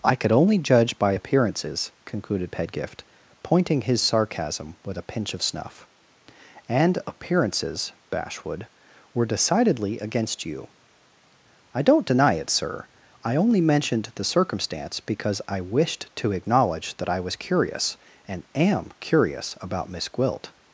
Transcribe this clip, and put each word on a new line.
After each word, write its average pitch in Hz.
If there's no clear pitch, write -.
I 127
could 107
only 175
judge 123
by 101
appearances," 95
concluded 95
Pedgift, -
pointing 165
his 120
sarcasm 80
with 95
a 90
pinch -
of 90
snuff; -
"and 156
appearances, -
Bashwood, 82
were 120
decidedly 117
against 110
you." 76
"I 131
don't 269
deny 127
it, 78
sir. -
I 120
only 208
mentioned 147
the 101
circumstance 95
because 104
I 95
wished 113
to 107
acknowledge 101
that 90
I 90
was 90
curious, -
and 90
am 139
curious 80
about 92
Miss 90
Gwilt." -